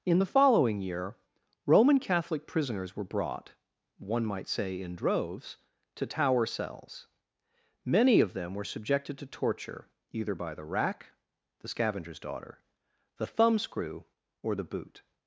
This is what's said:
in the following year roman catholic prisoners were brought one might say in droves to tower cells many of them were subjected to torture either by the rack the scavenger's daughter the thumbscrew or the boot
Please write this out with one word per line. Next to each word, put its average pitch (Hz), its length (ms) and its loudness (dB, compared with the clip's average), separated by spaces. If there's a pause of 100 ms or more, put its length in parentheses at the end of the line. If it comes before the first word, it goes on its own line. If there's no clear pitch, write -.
in 180 160 4
the 190 100 4
following 190 540 4
year 92 360 -4 (500)
roman 247 320 8
catholic 170 480 -2
prisoners 110 480 -4
were 101 80 -6
brought 90 520 -4 (440)
one 113 260 -2
might 101 220 -4
say 95 340 -4
in 90 140 -6
droves 110 600 -4 (400)
to 135 100 -4
tower 131 400 0
cells - 640 -10 (760)
many 208 360 4
of 98 120 2
them 92 220 -6
were 101 80 -6
subjected 139 560 -4
to 143 80 -10
torture - 640 -6 (240)
either 104 240 -4
by 85 180 -6
the 78 100 -12
rack 107 420 -4 (520)
the - 80 -16
scavenger's 98 540 -4
daughter 69 420 -10 (540)
the 110 100 -4
thumbscrew 107 760 0 (360)
or 110 140 -2
the 95 80 -2
boot - 400 -8 (240)